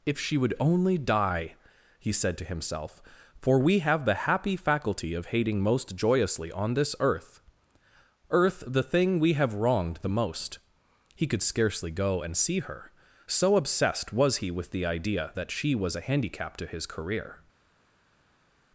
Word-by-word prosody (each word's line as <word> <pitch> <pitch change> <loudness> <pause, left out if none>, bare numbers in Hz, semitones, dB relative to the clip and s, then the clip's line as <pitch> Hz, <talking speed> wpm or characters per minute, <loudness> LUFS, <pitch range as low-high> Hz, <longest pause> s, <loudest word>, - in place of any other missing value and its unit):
"If 145 -1 -1
she 150 - 0
would 125 -3 +1
only 180 +6 +3
die!" 100 - 0 0.4
he 110 - -3
said 95 -4 +1
to - - -10
himself, 80 -6 -6 0.4
for 130 +1 +4
we 165 +10 +5
have 155 -4 +1
the - - +1
happy 190 +2 +1
faculty 115 - -1
of 85 0 -7
hating 110 -3 0
most 115 0 0
joyously 80 -2 +1
on 105 +5 -3
this 145 +1 +1
earth - - -1 0.9
earth 180 +2 +3
the 130 +1 +1
thing 180 +3 +2
we 160 +2 +4
have 140 -8 +1
wronged 100 -7 0
the 95 +3 -4
most. 110 -9 -3 0.6
He - - -1
could - - -2
scarcely 100 -7 +1
go 95 +1 -2
and 85 0 -5
see 175 - +4
her, - - -12 0.4
so 190 +2 +5
obsessed 140 - +2
was 135 +2 +4
he 95 -5 -5
with 90 0 -7
the 90 -2 -4
idea 85 +5 -3
that - - -7
she 145 -2 0
was 90 -7 -2
a 85 - -7
handicap 130 -7 -3
to - - -7
his - - -5
career. - - -7
115 Hz, 165 wpm, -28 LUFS, 95-150 Hz, 0.9 s, we